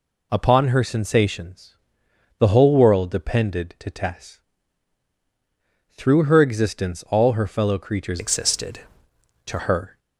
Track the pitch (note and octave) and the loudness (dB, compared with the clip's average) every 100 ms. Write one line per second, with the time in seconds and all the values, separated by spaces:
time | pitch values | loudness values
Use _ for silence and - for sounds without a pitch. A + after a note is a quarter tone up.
0 | _ _ _ A2 - B2+ C#3 B2+ A2+ A#2+ | _ _ _ -2 2 2 2 0 -2 -6
1 | G#2 A#2 G#2 - F2 F#2 - _ _ _ | -2 0 0 -4 -14 -18 -20 _ _ _
2 | _ _ _ _ A2 A2 C#3 C#3+ A#2+ G2 | _ _ _ _ 2 4 4 6 4 4
3 | F2+ F#2+ - A#2+ G#2+ F2+ E2+ _ - - | -2 -8 -4 -2 -2 -6 -10 _ -14 -8
4 | F#2 E2 - _ _ _ _ _ _ _ | -10 -10 -20 _ _ _ _ _ _ _
5 | _ _ _ _ _ _ _ _ _ - | _ _ _ _ _ _ _ _ _ -4
6 | C3 D3+ D3 D#3+ C#3 G#2+ G#2+ - F#2 E2 | 2 2 4 4 4 0 -2 -2 -6 -6
7 | - G#2 B2 A2 G#2 - G#2 G2 - G2+ | -2 2 2 0 -4 -2 -2 -2 -4 -8
8 | - F2 - - - - - - - _ | -6 -8 -6 -4 -4 -6 -10 -14 -20 _
9 | _ _ _ _ - G2+ - F2 F#2+ _ | _ _ _ _ -12 -8 -2 -4 -4 _
10 | _ | _